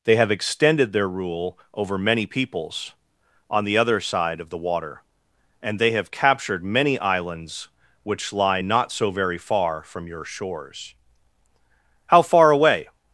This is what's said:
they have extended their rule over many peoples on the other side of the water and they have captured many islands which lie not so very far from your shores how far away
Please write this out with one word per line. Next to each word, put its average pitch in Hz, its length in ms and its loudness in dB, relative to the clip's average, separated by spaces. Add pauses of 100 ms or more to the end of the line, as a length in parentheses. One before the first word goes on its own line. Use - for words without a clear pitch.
they 113 100 6
have 110 160 2
extended 135 640 0
their 101 140 0
rule 90 500 -6 (160)
over 98 240 -4
many 110 280 0
peoples - 680 -8 (560)
on 104 160 0
the 104 120 0
other 117 220 2
side 85 400 -2
of 82 100 -14
the 87 80 -10
water 82 460 -6 (580)
and 107 160 -6
they 113 140 4
have 107 200 -2
captured 110 520 0
many 127 360 0
islands 87 720 -4 (340)
which 104 300 -6
lie 95 280 2
not 107 320 0
so 104 200 -2
very 92 260 -2
far 85 460 -2
from 87 240 -14
your 82 160 -12
shores 80 680 -12 (1120)
how 170 160 6
far 165 280 6
away 143 380 4 (260)